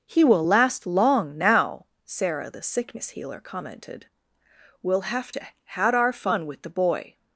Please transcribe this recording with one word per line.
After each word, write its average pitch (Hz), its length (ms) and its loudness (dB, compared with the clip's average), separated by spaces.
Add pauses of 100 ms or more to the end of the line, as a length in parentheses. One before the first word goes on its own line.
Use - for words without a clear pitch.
"He - 180 2
will 185 240 6
last 226 420 2
long 185 500 2
now," 170 480 2 (200)
Sarah 156 440 -4
the - 140 -14
Sickness - 480 -8
Healer 120 300 -12
commented. - 640 -14 (760)
"We'll 185 200 0
have 240 300 -6
to - 160 -10 (180)
had 220 300 0
our 247 180 2
fun 175 340 -2
with 143 160 -10
the 160 60 -12
boy." 175 480 0 (180)